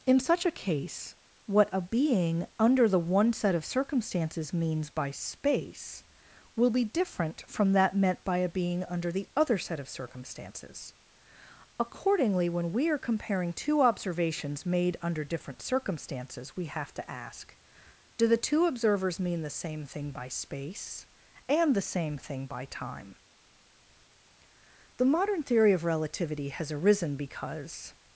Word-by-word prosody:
In 260 0 +8
such 335 +7 +2
a 355 - +4
case 175 - -4 0.3
what 210 -1 +5
a 190 - 0
being 180 - +1
under 240 +2 +7
the 190 -3 +4
one 195 +7 +4
set 200 -5 +2
of 160 -2 -2
circumstances 185 - -2
means 160 -3 -1
by 150 -2 -3
space 280 - -3 0.5
will 245 +1 +5
be 245 +1 +2
different 210 - -2
from 195 -2 +2
that 190 0 +5
meant 190 -2 +2
by 180 -2 0
a 180 0 +1
being 175 0 -2
under 175 -1 -2
the 195 +3 -3
other 280 -7 +4
set 165 -3 -5
of 135 - -10
circumstances. 125 0 -11 0.9
Accordingly 220 - +2
when 170 0 -2
we 260 - +2
are 305 - +2
comparing 210 - -2
two 300 - +1
observations 170 - +1
made 180 -1 +1
under 170 -2 -2
different 145 -3 -7
circumstances 140 - -4
we 180 - -3
have 150 -1 -7
to - - -8
ask - - -11 0.6
'Do 230 -1 +5
the 230 0 +6
two 300 +8 +3
observers 205 - +1
mean 175 -3 -2
the 150 - -6
same 155 0 -6
thing 145 +1 -8
by 125 -2 -9
space 140 - -7 0.4
and 300 -1 +4
the 200 - +2
same 160 -6 -3
thing 135 -1 -8
by 130 -2 -8
time?' - - -10 1.8
The 250 - +3
modern 345 +5 +3
theory 225 -6 +6
of 175 -3 -1
relativity 155 -2 -2
has 155 +2 -6
arisen 170 -1 +3
because 140 -2 -8
180 Hz, 150 wpm, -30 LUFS, 155-230 Hz, 1.8 s, In